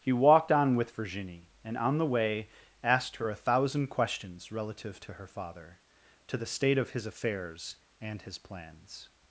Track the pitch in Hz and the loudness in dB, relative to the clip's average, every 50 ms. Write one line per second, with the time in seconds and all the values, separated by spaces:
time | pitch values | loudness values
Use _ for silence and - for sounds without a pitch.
0 | _ 131 127 120 127 143 156 160 160 - 156 147 143 135 123 120 117 - - - | _ 0 2 6 8 10 10 8 8 4 4 4 6 4 4 4 2 -2 -4 -8
1 | 110 95 90 101 98 90 87 85 85 - _ _ - 113 117 123 117 127 143 156 | -8 -6 -6 -8 -8 -8 -12 -14 -18 -20 _ _ -10 -8 -6 -2 0 0 2 2
2 | 165 147 123 117 110 110 107 107 107 - - - - _ _ _ - 120 127 127 | 2 2 2 2 2 2 0 -2 -6 -10 -18 -20 -20 _ _ _ 2 2 2 2
3 | - - - - - 110 104 - - 131 120 131 139 135 - 147 143 127 - - | 2 -6 -8 -6 -4 -4 -4 -2 0 2 4 4 2 2 0 -2 -2 -2 0 0
4 | 120 110 - - - 92 87 92 - - 110 110 107 107 107 - - 107 95 - | 0 0 0 -8 -10 -12 -14 -14 -14 -8 -6 -6 -6 -6 -8 -10 -10 -12 -12 -12
5 | - - 95 - 98 92 - 104 92 85 85 87 80 82 90 _ _ _ _ _ | -14 -16 -14 -14 -14 -12 -10 -8 -8 -8 -10 -14 -16 -18 -20 _ _ _ _ _
6 | _ _ _ _ _ - - 117 113 - - - 143 139 139 135 123 - - 123 | _ _ _ _ _ -6 -6 -6 -4 -6 -4 0 2 2 4 2 0 -2 -4 -8
7 | 104 107 - - - 117 104 95 90 82 82 85 - - - _ _ _ _ _ | -8 -8 -10 -4 -4 -2 -2 -2 -6 -8 -10 -12 -14 -14 -14 _ _ _ _ _
8 | 113 107 110 101 - 104 95 - _ - 104 90 82 80 78 82 87 101 - - | -10 -10 -10 -10 -10 -14 -16 -16 _ -14 -14 -12 -12 -14 -18 -20 -20 -18 -18 -18
9 | - - _ _ _ _ | -18 -20 _ _ _ _